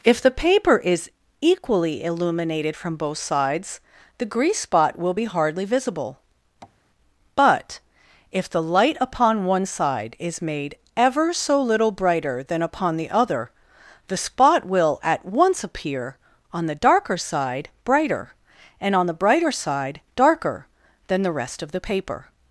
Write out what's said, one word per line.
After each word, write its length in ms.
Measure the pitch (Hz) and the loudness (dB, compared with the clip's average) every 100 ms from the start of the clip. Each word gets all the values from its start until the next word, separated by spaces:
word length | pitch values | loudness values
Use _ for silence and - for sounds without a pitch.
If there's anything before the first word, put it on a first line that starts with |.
If 180 | - 240 | 4 4
the 100 | 254 | 2
paper 460 | 254 330 403 370 247 | 2 2 4 4 2
is 340 | 180 175 - _ _ _ | 2 -2 -4 _ _ _
equally 600 | 320 370 - 196 165 131 | 0 0 0 0 0 -4
illuminated 720 | 170 170 175 170 165 156 151 | -6 -2 -2 -2 -2 -4 -4
from 220 | 151 175 156 | -6 -8 -6
both 220 | 151 151 | -6 -6
sides 640 | - 147 139 160 196 - _ _ _ _ | -2 0 0 -2 -6 -16 _ _ _ _
the 80 | 226 | -6
grease 340 | 226 302 427 | 0 0 -2
spot 380 | - 170 156 - | 0 2 2 0
will 160 | 175 | -2
be 120 | 180 | -2
hardly 400 | 226 175 156 165 | -2 0 -2 -2
visible, 540 | 196 254 254 175 117 - _ _ _ _ - _ _ _ _ _ _ | -2 -2 -2 -6 -8 -10 _ _ _ _ -20 _ _ _ _ _ _
but 460 | - 277 151 - - _ _ _ _ _ | 2 4 4 -4 -20 _ _ _ _ _
if 160 | 185 - | -6 -2
the 140 | 170 | -4
light 340 | 160 180 254 311 | 0 2 2 2
upon 460 | 254 - 233 220 185 | -6 2 2 2 0
one 200 | 190 190 | 0 -2
side 500 | - 151 127 110 - | -2 -2 -2 -6 -8
is 200 | 170 165 | -8 -6
made, 360 | 165 147 143 - _ - | -6 -6 -8 -12 _ 0
ever 380 | 254 262 320 | 2 2 -2
so 260 | 349 - 277 | -2 0 0
little 300 | 254 220 220 | 2 2 0
brighter 540 | 190 185 170 147 123 | 2 0 2 -2 -6
than 180 | 135 165 | -4 -2
upon 340 | 165 - 180 160 | -2 -2 -2 -2
the 140 | 160 | 0
other, 400 | 190 247 139 113 _ _ _ - - - | 0 2 -2 -6 _ _ _ -20 -20 -8
the 120 | 185 | -6
spot 480 | - - 269 330 180 | -6 4 4 4 0
will 340 | 185 160 135 | 2 2 0
at 240 | 160 160 - | -2 -4 -2
once 380 | 220 370 370 | 2 2 2
appear 540 | 190 - 160 135 123 - _ _ _ | -6 -8 -6 -6 -8 -12 _ _ _
on 140 | - 165 | -6 -4
the 80 | |
darker 440 | 147 247 370 392 180 | 2 4 4 2 -6
side 520 | - 151 131 131 151 _ | -4 -4 -4 -6 -10 _
brighter 500 | - 277 302 123 117 _ _ _ - _ | 0 2 2 -4 -6 _ _ _ -20 _
(and 160 | 196 190 | 0 2
on 100 | 175 | 0
the 140 | 165 | 2
brighter 320 | 196 302 330 | 2 4 2
side 480 | - - 139 135 151 _ - | -2 -4 -4 -4 -10 _ 2
darker) 500 | 277 320 160 107 - _ _ _ - | 4 4 -2 -6 -14 _ _ _ -4
than 160 | 190 | -2
the 80 | 190 | 0
rest 320 | 147 120 - | -2 -8 -10
of 80 | 151 | -8
the 100 | 185 | -8
paper. 480 | - 190 - - - _ _ | -4 -4 -4 -12 -12 _ _